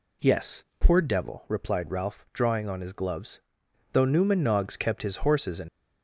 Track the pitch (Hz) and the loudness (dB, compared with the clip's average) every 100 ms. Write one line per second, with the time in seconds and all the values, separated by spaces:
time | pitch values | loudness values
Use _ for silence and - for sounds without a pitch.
0 | _ _ 135 92 - - _ _ - 175 | _ _ 2 2 -2 -12 _ _ 6 6
1 | 151 98 58 - _ 104 - 95 82 90 | 2 -2 -4 -12 _ -6 -2 -4 -2 -4
2 | 95 - _ - 120 113 107 95 90 - | -4 -8 _ -2 0 0 -4 -6 -8 -6
3 | 92 82 110 - _ _ _ _ _ 131 | -4 -4 -8 -16 _ _ _ _ _ 0
4 | 131 151 202 196 131 104 98 - - 110 | 2 2 2 2 2 0 -2 -4 -4 -4
5 | 104 95 143 151 - 85 82 _ _ _ | -6 -2 0 0 -2 -8 -10 _ _ _